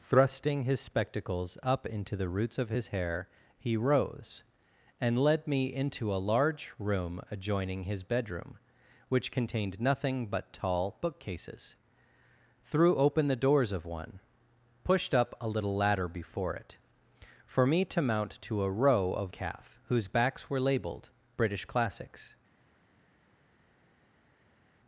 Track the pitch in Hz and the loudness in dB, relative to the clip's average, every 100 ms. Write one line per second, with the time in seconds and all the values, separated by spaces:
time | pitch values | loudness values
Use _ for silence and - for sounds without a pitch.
0 | - 127 135 - 147 143 123 135 - 120 | 6 6 6 2 -4 -2 -2 -2 -2 -2
1 | 104 107 - 90 90 - 131 135 - 107 | -2 -4 -4 -4 -4 -6 -2 -2 -2 -6
2 | 95 98 92 92 117 - 113 120 - 98 | -6 -4 -2 0 -2 -2 -2 -4 -2 -4
3 | 87 85 92 _ _ _ 120 110 123 143 | -2 -4 -6 _ _ _ -2 0 2 2
4 | 98 - - - _ _ _ _ _ _ | 2 -6 -14 -16 _ _ _ _ _ _
5 | 120 120 143 156 151 139 131 131 139 - | 0 4 4 2 0 0 0 -2 -4 -2
6 | 110 95 98 113 151 151 - - 104 98 | -2 0 2 2 2 -2 -12 -6 -2 0
7 | 87 87 - 104 98 101 95 95 92 101 | -2 -6 -8 -8 -2 -2 -2 -4 -4 -6
8 | 92 120 104 87 - - _ _ _ _ | -2 -4 -2 -8 -10 -18 _ _ _ _
9 | _ 127 - - 117 113 101 92 123 139 | _ -2 0 -2 -2 -2 -2 0 0 0
10 | 135 131 113 98 - - 98 90 95 - | -2 -4 -4 -6 -6 -6 -2 0 -2 -4
11 | 170 - - 87 - - - - _ _ | -6 -6 -10 -8 -10 -14 -16 -18 _ _
12 | _ _ _ _ _ _ - 151 175 151 | _ _ _ _ _ _ -2 4 6 6
13 | 143 156 143 123 131 147 117 95 85 82 | 4 4 0 2 4 4 2 -2 -4 -8
14 | 85 92 _ _ _ _ _ _ - 185 | -10 -16 _ _ _ _ _ _ 0 0
15 | - 131 120 - 113 107 101 98 101 98 | 2 2 0 -4 -4 -2 0 2 2 2
16 | 90 87 85 - 90 85 - - _ _ | -2 -6 -8 -6 -4 -6 -12 -20 _ _
17 | _ _ - - _ - 127 165 190 - | _ _ -20 -20 _ 2 4 4 2 0
18 | 135 107 101 - - 107 98 98 139 113 | 0 0 -2 -8 -4 0 0 4 4 4
19 | 92 95 98 - 87 - - - _ 123 | 2 0 -4 -6 -6 -6 -16 -20 _ 0
20 | 98 120 127 - - 135 131 135 87 - | 2 2 2 0 -6 0 2 0 -2 -8
21 | - _ _ - 110 101 - 120 110 - | -14 _ _ 0 0 0 -2 0 0 -4
22 | - - - - _ _ _ _ _ _ | -14 -14 -18 -20 _ _ _ _ _ _
23 | _ _ _ _ _ _ _ _ _ _ | _ _ _ _ _ _ _ _ _ _
24 | _ _ _ _ _ _ _ _ | _ _ _ _ _ _ _ _